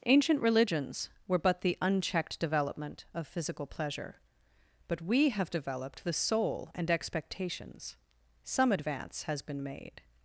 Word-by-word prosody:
Ancient 285 +4 +7
religions 225 - +3 0.2
were 180 -1 +3
but 180 +1 +3
the 180 -2 +2
unchecked 185 -3 +1
development 150 -2 -1
of 165 -2 -5
physical 150 -3 -5
pleasure, 150 0 -6 0.7
but 170 0 -3
we 255 - +5
have 195 -6 -2
developed 135 -4 -5
the 170 - 0
soul 220 +7 +1
and 175 -1 -2
expectations; 165 - -3 0.5
some 260 -3 +3
advance 150 - -2
has 150 -2 -3
been 140 -2 -6
made." 140 0 -10
170 Hz, 135 wpm, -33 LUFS, 150-195 Hz, 0.7 s, Ancient